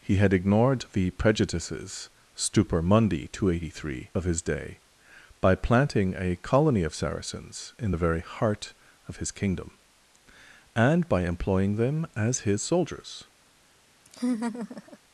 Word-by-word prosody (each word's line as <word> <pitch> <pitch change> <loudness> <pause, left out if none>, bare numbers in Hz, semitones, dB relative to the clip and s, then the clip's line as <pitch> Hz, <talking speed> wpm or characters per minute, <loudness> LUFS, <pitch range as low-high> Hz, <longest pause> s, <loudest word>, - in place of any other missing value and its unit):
He 100 - +1
had 100 0 +4
ignored 110 +7 +4
the 90 -3 0
prejudices 105 -6 -1 0.2
STUPOR 85 - +1
MUNDI 95 - +3
two - - -4
hundred 90 - +3
eighty 80 -2 -10
three 65 -4 -8
of - - -1
his 85 -2 -1
day - - -6 0.6
by 95 - +6
planting 115 -3 +2
a 90 -2 -3
colony 130 - +3
of 80 - -3
Saracens - - -7
in 100 -5 -3
the 85 0 -2
very 80 -1 +1
heart 105 +2 -3 0.4
of - - -12
his - - -5
Kingdom 95 -3 -4 1.0
and 155 +9 +4
by 90 - +2
employing 95 +3 0
them 140 +9 0
as 120 +2 -1
his 100 +3 +1
soldiers. 170 +1 -3
100 Hz, 135 wpm, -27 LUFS, 90-115 Hz, 1.0 s, by